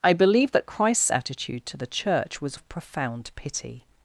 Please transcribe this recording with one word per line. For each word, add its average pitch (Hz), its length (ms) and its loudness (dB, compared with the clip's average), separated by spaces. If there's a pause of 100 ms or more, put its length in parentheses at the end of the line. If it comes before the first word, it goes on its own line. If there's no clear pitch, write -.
I 180 100 6
believe 202 380 6
that - 140 2
Christ's - 460 2
attitude - 560 -4
to - 100 -12
the 127 80 -6
church - 560 -4
was 143 160 -6
of - 160 -20
profound 120 680 -8
pity. 120 500 -12 (180)